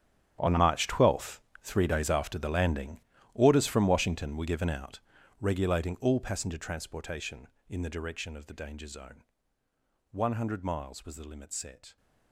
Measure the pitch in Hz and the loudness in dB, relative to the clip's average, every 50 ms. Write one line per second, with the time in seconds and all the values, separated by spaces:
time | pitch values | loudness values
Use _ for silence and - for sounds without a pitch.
0 | _ _ _ _ _ _ _ - - 87 87 82 87 82 76 - - - - - | _ _ _ _ _ _ _ 0 2 4 6 8 6 6 6 2 -4 -4 4 6
1 | 131 101 69 - - - - - _ _ _ - _ - - 107 90 78 82 78 | 6 6 6 2 -6 -12 -14 -16 _ _ _ -18 _ -2 2 2 4 4 2 0
2 | 76 76 82 73 71 - - 82 73 76 78 87 92 87 76 69 67 73 76 - | 2 2 2 0 0 -2 -6 -6 -4 0 2 2 4 2 2 0 -4 -10 -12 -16
3 | _ _ _ _ _ _ _ - 120 139 143 143 123 - - 117 104 92 90 85 | _ _ _ _ _ _ _ 6 6 8 8 6 2 2 2 2 4 6 4 4
4 | - 92 85 - 80 73 73 78 82 80 85 80 90 85 78 67 67 - - - | 4 -2 -2 -4 -6 -8 -6 -6 -2 -2 -2 0 0 -2 -2 -4 -8 -14 -18 -20
5 | _ _ _ - - _ _ _ 101 98 98 90 95 90 90 85 80 87 90 - | _ _ _ -20 -20 _ _ _ -2 -2 0 2 2 2 2 2 0 -2 -6 0
6 | - 127 131 127 - - 104 - - 95 82 80 - - 85 80 - - - 80 | 0 2 2 2 0 -4 -6 -4 -4 -6 -6 -6 -6 -6 -8 -8 -8 -10 -12 -12
7 | - - 85 78 - - - - - - _ _ _ - - 87 87 82 78 82 | -8 -8 -8 -8 -8 -10 -12 -12 -18 -20 _ _ _ -10 -6 -6 -6 -4 -6 -6
8 | 80 82 78 - - 87 78 73 73 - 80 - 80 73 76 73 76 73 71 71 | -6 -6 -8 -8 -10 -10 -10 -14 -14 -16 -12 -12 -12 -10 -10 -12 -12 -14 -14 -14
9 | 67 65 - - _ _ _ _ _ _ _ _ _ _ _ _ _ _ _ _ | -16 -18 -20 -20 _ _ _ _ _ _ _ _ _ _ _ _ _ _ _ _
10 | _ _ - 95 110 120 117 110 117 107 107 98 90 92 85 76 69 65 64 - | _ _ -4 -2 -2 0 0 -2 -2 -2 -4 -4 -2 -4 -4 -4 -6 -10 -14 -16
11 | - 85 76 82 78 73 76 73 71 - - - - 73 65 64 - - _ _ | -16 -14 -14 -14 -14 -14 -14 -16 -14 -10 -10 -10 -10 -12 -16 _ -20 -20 _ _
12 | _ _ _ _ _ _ | _ _ _ _ _ _